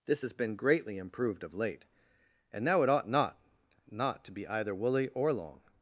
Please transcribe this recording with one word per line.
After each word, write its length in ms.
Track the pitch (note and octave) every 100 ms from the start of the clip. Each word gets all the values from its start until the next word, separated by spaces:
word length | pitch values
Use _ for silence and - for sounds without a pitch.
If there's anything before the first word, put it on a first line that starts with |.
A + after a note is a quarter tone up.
| -
This 160 | C#3+
has 120 | B2+
been 220 | - A2+
greatly 420 | G#2 B2+ D#3+ G#2+ G2
improved 460 | F#2 - B2 G2
of 100 | E2+
late, 320 | F2+ A2 C#2+ - _ _ _ _ _ _
and 100 | G#2
now 200 | C3+ F#3
it 60 | C3
ought 200 | C#3+ G2
not 280 | C#3 G#2+ - _ _ _ _ -
not 320 | G#2+ C3 -
to 80 | -
be 160 | G2 G#2
either 260 | A2 G#2
woolly 360 | F#2+ A#2+ C3+ C3
or 240 | B2+ D3
long. 280 | A#2+ D#2 C2 _ _